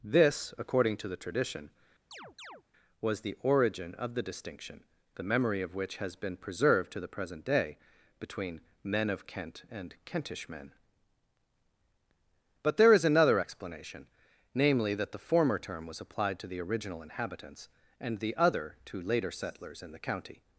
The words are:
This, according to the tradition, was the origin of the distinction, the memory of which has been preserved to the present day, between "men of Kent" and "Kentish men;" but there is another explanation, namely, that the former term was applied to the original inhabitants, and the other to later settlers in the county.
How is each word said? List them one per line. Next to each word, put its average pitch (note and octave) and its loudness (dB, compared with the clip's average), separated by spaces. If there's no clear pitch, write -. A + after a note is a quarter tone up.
This, C#3+ 4
according A2+ 2
to - -8
the F2+ -4
tradition, F2 -4
was A2 -2
the G#2 -6
origin A#2 4
of A#2+ -4
the A#2+ 0
distinction, - -10
the F2+ -8
memory G#2+ 2
of F2 -6
which F#2+ -4
has F#2 -6
been F#2 -6
preserved G2+ 2
to G#2 -6
the F2 -8
present E2+ -10
day, G2+ 0
between F2 -6
"men G#2+ 0
of F#2+ -4
Kent" - -10
and F#2 -12
"Kentish - -8
men;" C#2+ -14
but D3 0
there A3 10
is E3 6
another D3+ 6
explanation, E2 -6
namely, B2 4
that G2+ -2
the G#2 -10
former C#3+ 2
term E2 -8
was D#2+ -12
applied G2 -4
to - -10
the F#2 -6
original F#2 -4
inhabitants, D#2+ -10
and A#2 -4
the A2 -2
other G2+ 2
to - -8
later G2 0
settlers D#2+ -10
in D#2+ -14
the D#2+ -16
county. - -8